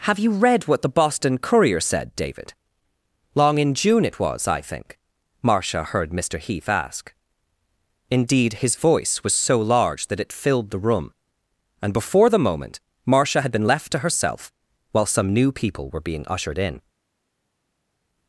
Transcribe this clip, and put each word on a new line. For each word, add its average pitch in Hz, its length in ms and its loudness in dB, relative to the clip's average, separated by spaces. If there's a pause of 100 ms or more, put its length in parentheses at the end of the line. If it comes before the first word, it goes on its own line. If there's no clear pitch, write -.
"Have 208 120 0
you 220 140 2
read 233 360 2
what 147 140 2
the 147 80 0
Boston 143 480 2
Courier 139 420 4
said, 62 360 -4
David? - 400 -8 (800)
'Long 147 240 4
in 143 160 2
June 214 280 4
it - 160 -2
was 69 280 -2
I 82 120 0
think," - 380 -14 (460)
Marcia 95 400 0
heard 80 280 -4
Mister 87 280 -6
Heath 87 280 -8
ask. 87 460 -6 (960)
Indeed 123 460 2 (100)
his 123 120 0
voice - 480 0
was 104 100 0
so 127 240 0
large 107 480 0
that 101 140 -6
it - 100 -6
filled 120 400 -2
the 98 140 -6
room, 104 280 0 (720)
and 101 100 -2
before 185 360 4
the 202 180 2
moment 71 320 -6 (260)
Marcia 139 360 2
had 135 140 -2
been 107 180 0
left 139 240 0
to 147 80 -2
herself 95 520 -4 (380)
while 107 160 2
some 98 260 0
new 131 200 4
people 73 380 -6
were 80 200 -6
being 76 160 -8
ushered 82 320 -6
in. 90 240 -4 (1500)